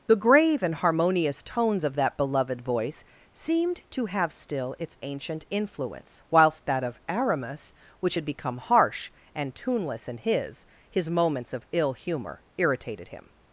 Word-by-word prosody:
The 225 - +9
grave 285 +7 +6
and 165 -2 +1
harmonious 165 -2 +2
tones 220 -6 0
of 145 -3 0
that 135 -1 0
beloved 135 -3 0
voice 125 +3 -2 0.3
seemed 340 +2 +1
to 250 -4 -1
have 180 -5 -1
still 130 -3 -3
its 165 - -7
ancient 140 +3 -6
influence, 200 -11 -5
whilst 155 -1 +7
that 130 -2 0
of 120 -1 -5
Aramis, 150 - -1 0.3
which 180 -1 +2
had 170 -3 0
become 140 -4 -5
harsh 235 - +4 0.2
and 145 -4 -4
tuneless 235 - -3
in 120 -1 -7
his 225 - -2 0.2
his 185 -5 0
moments 165 -8 0
of 130 -1 -7
ill 155 -6 +2
humor, 160 -1 -6
irritated - - -1
him. - - -17
160 Hz, 155 wpm, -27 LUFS, 135-200 Hz, 0.3 s, The